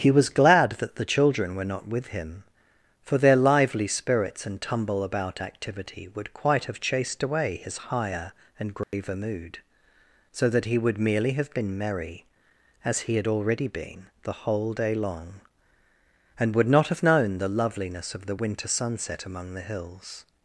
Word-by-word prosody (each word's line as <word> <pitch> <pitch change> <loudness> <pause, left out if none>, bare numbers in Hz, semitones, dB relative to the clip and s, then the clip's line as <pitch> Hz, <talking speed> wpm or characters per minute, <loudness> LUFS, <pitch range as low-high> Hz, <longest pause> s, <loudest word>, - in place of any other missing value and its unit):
He 140 - +7
was 140 -1 +6
glad - - +8
that - - -5
the - - -4
children 125 -10 +3
were 95 0 -4
not 95 +1 -7
with 120 +3 -4
him; 85 +4 -9 0.6
for 140 - 0
their 135 -1 +9
lively 130 -4 +5
spirits 105 0 -1
and 100 -2 -8
tumble 105 -4 -2
about 95 -1 -5
activity 100 0 -10
would 105 +3 -10
quite 145 -4 +1
have - - -13
chased 130 -2 -2
away 150 +2 -1
his - - -9 0.2
higher 95 -8 -3 0.3
and 105 -1 -6
graver 100 -1 -6
mood, 95 -4 -8 0.7
so 125 -2 +1
that 120 -2 +2
he 120 +2 +1
would 115 -2 0
merely 110 +3 +2
have 145 +1 -3
been 100 -7 -4
merry 90 -5 -6 0.6
(as - - -1
he 115 - +1
had 110 0 0
already 110 +5 0
been, 95 -6 -11 0.2
the - - -9
whole 110 0 -1
day 110 0 0
long), 100 -3 -6 1.0
and 115 -2 +1
would 115 +1 +4
not 150 +2 +6
have 175 0 -3
known 150 - +4
the 95 0 -2
loveliness 100 -5 -3
of 95 - -12
the 100 - -4
winter 105 0 -5
sunset 115 -4 -2
among 90 -1 -11
the 95 -1 -9
hills. 95 -3 -11
105 Hz, 175 wpm, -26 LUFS, 95-125 Hz, 1.0 s, their